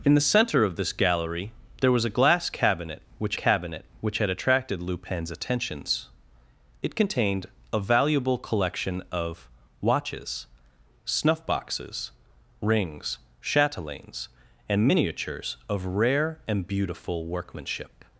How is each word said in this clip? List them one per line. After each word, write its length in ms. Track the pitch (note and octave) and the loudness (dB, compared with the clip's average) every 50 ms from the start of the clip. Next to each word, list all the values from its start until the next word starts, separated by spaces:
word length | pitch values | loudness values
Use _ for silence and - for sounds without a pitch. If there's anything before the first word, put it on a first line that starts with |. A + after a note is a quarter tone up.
| - | 6
In 120 | C#3+ D3 | 6 6
the 60 | C#3+ | 6
center 420 | C#3+ - - G#3 A3+ A#3 - C3+ A2 | 4 4 4 4 4 4 4 4 4
of 140 | G2 E2+ | 4 2
this 160 | G2 F#2 - - | -2 -4 -4 0
gallery 580 | - G2 F2+ F2 E2+ E2 E2 E2+ E2+ F#2+ A#2 - - - - - - | 2 2 4 4 2 0 -2 -2 -4 -4 -6 -10 -16 -20 -20 -2 2
there 100 | C3 B2+ | 4 4
was 140 | B2 A#2+ A2 | 4 4 2
a 40 | A2+ | 0
glass 400 | G#2+ B2 B2+ D3 E3+ F3 - - | 2 4 4 6 4 2 0 -8
cabinet 540 | - - B2 G#2+ F#2+ E2+ E2+ D#2+ D2+ - - - - - | -2 2 2 2 2 2 -2 -8 -8 -10 -12 -20 -6 -4
which 180 | A2 G2+ - | -2 -2 -2
cabinet 520 | - - B2+ G#2+ F#2 E2+ E2 E2 - - - - - | 0 2 2 2 2 0 -4 -8 -8 -12 -16 -12 -4
which 180 | - G#2+ - - | -4 -4 0 0
had 100 | A2 F#2+ | 0 0
attracted 540 | F#2 - - C3 C3 C3 B2+ - G2+ E2+ | 0 0 2 2 2 2 2 -2 -4 -4
Lupin's 480 | F2 F2+ F2+ F2 - - F#2+ F2 E2 D#2+ | -2 -4 -4 -4 -4 -6 -4 -4 -4 -6
attentions. 800 | D#2+ - - - B2+ A#2+ - - D#2 D2 - - - - - - - - - - - - _ _ _ _ _ _ _ _ | -6 -8 -4 -2 -2 -2 -2 -6 -8 -10 -4 -4 -4 -4 -4 -14 -20 -20 -20 -20 -20 -20 _ _ _ _ _ _ _ _
It 140 | - D3 - | -6 -6 0
contained 500 | - G#3 G3 - B2+ A2 G2+ G2 G2 F2+ - - - - - | 0 0 2 2 2 2 2 2 -2 -4 -6 -16 -20 -8 -2
a 60 | - G#2+ | -2 -2
valuable 580 | G2 G2+ A#2 A#2+ C#3 D#3 D3+ C#3+ B2 C3 B2+ | 2 4 4 4 4 4 2 2 2 2 0
collection 680 | A#2+ - - A#2 G2+ F#2+ F2 - - - F#2+ F2+ F#2 - - | 0 0 -2 0 2 2 0 -2 -4 -4 -4 -4 -4 -6 -4
of 360 | - F2 E2+ E2+ E2 - - - - - - _ _ _ | -4 -4 -4 -4 -6 -8 -16 -20 -20 -20 -20 _ _ _
watches, 680 | - A2 B2 C#3+ C#3+ - - - - - - - - _ - - _ _ _ _ _ _ _ _ _ | 0 0 0 0 -2 -6 -10 -10 -10 -10 -10 -10 -12 _ -20 -20 _ _ _ _ _ _ _ _ _
snuff 420 | - - - - D#3 D#3+ D#3+ - | -6 -4 0 0 0 0 0 -2
boxes, 640 | - E2 C#2 - - - - - - - - - - - _ _ _ _ - _ _ _ _ | -2 -2 -2 -2 -8 -8 -8 -8 -10 -10 -10 -12 -12 -14 _ _ _ _ -20 _ _ _ _
rings, 580 | - G#2+ A2 A2 F#2+ D#2+ D2+ D2 - - - - - _ _ _ | 0 2 2 2 2 -2 -6 -10 -10 -10 -10 -10 -14 _ _ _
chatelaines 840 | - - - D3 D3 C#3+ - - E2 D2+ C#2+ C2 - - - - - - _ _ - _ _ _ _ - | -8 0 2 2 2 2 0 -6 -8 -8 -10 -10 -12 -14 -14 -14 -14 -14 _ _ -20 _ _ _ _ 0
and 200 | G#2 G2+ G#2+ | 2 4 4
miniatures 720 | C3 F#3 F#3 A2 E2 D#2 - - D2+ D2 C#2+ - - - - - - | 4 4 4 2 0 -2 -6 -8 -8 -8 -8 -8 -10 -10 -10 -6 -4
of 160 | G#2 F#2+ F#2 | -4 -2 -2
rare 560 | F#2 F#2 G2+ A2 B2 C3+ C#3+ D#3 D#3+ D#3+ - - | -2 0 2 2 2 2 0 -2 -4 -6 -8 -4
and 200 | - G#2+ G2+ F2 | -2 -2 -2 -2
beautiful 600 | - G2 G2 G2 E2+ E2+ - - - F2 E2+ E2 | -2 -2 -2 -2 -2 -4 -8 -6 -4 -4 -4 -4
workmanship. 760 | E2 F2 F2 E2+ - - D#2+ C#2 - - - - - _ _ - - _ | -4 -4 -6 -6 -8 -12 -10 -8 -6 -6 -8 -8 -12 _ _ -20 -20 _